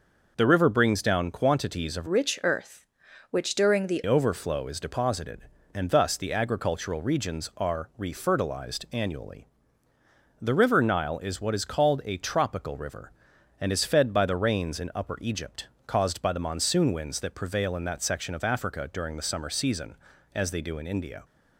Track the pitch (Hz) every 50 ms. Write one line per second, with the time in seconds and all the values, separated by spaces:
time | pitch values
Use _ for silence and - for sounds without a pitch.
0 | _ _ _ _ _ _ _ - 117 120 170 170 170 139 104 120 117 113 107 98
1 | - 110 95 90 87 87 - - 127 131 147 139 - 98 - 85 85 78 78 90
2 | 85 160 180 233 285 - - - - 180 143 - - - - - _ _ _ _
3 | _ - - - - _ - 180 175 - - - 202 202 208 196 190 180 180 -
4 | - 98 120 151 139 117 87 - - 87 78 71 65 65 73 - - 76 - 123
5 | 123 127 110 87 80 - 55 - - - _ _ _ _ _ 101 92 87 - 147
6 | 101 - - - 95 85 90 104 117 117 117 95 - 98 82 - - 101 85 78
7 | 80 120 160 151 110 92 80 80 78 - _ - 98 87 85 80 80 - _ -
8 | 101 90 - - - 180 185 143 92 73 65 67 65 62 - - - - - 120
9 | 107 98 80 67 53 50 50 50 - _ _ _ _ _ _ _ _ _ _ _
10 | _ _ _ _ _ _ _ _ 120 113 127 175 233 247 247 175 120 110 98 87
11 | 78 73 82 - - 98 90 - 104 110 107 98 - - - - 147 151 147 135
12 | - 104 98 87 - - - 165 151 - - 95 - 78 71 69 73 73 - 53
13 | - - - _ _ _ _ _ _ _ _ _ 101 98 98 - - - - 151
14 | 135 117 98 101 98 92 92 90 101 117 110 98 87 82 76 - 90 87 - 101
15 | 98 - - - - 117 110 95 78 - _ - - - _ _ _ - - 107
16 | 95 95 - - - 95 87 87 85 80 82 80 - - - 180 175 131 87 80
17 | 78 73 67 - - 90 _ - 101 87 98 104 101 95 90 87 87 87 85 -
18 | - - 92 85 - - 90 80 - 110 123 123 - 92 - 78 69 71 - 92
19 | 85 80 78 78 - - - 85 76 76 - - - 135 110 80 67 57 - -
20 | _ - - _ _ _ _ 107 98 87 92 85 78 85 80 76 76 85 98 98
21 | 82 69 58 50 - _ _ _ _ _ _